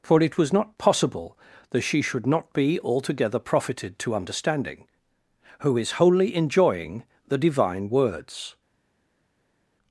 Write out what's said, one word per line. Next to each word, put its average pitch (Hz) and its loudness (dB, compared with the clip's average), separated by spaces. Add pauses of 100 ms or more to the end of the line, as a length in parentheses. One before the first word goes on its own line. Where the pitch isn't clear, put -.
For 160 4
it 160 0
was 151 2
not 202 0
possible 104 0 (320)
that 123 -2
she 151 -2
should 117 -6
not 156 -2
be 151 0
altogether 123 -2
profited - -4
to 113 -4
understanding, 107 -4 (720)
who 135 0
is 113 -4
wholly 180 4
enjoying 127 0 (220)
the 139 -2
Divine 113 0
words. 113 -2 (1400)